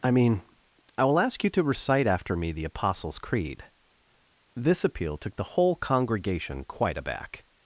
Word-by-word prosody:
I 125 Hz, -, +3 dB
mean, 120 Hz, -5 st, +5 dB, 0.6 s
I 130 Hz, -, +4 dB
will 145 Hz, +5 st, +5 dB
ask 245 Hz, +6 st, +1 dB
you 205 Hz, -, +4 dB
to 185 Hz, -, +3 dB
recite 135 Hz, -2 st, +2 dB
after 95 Hz, 0 st, +1 dB
me 85 Hz, -1 st, -3 dB
the 80 Hz, 0 st, -6 dB
Apostles' 80 Hz, -, -1 dB
Creed.' -, -, -4 dB, 0.9 s
This 170 Hz, +9 st, +2 dB
appeal 75 Hz, -4 st, -2 dB
took -, -, -9 dB
the -, -, -7 dB
whole 180 Hz, 0 st, +5 dB
congregation 100 Hz, -, -1 dB
quite -, -, -2 dB
aback. -, -, -8 dB
120 Hz, 165 wpm, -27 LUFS, 90-140 Hz, 0.9 s, mean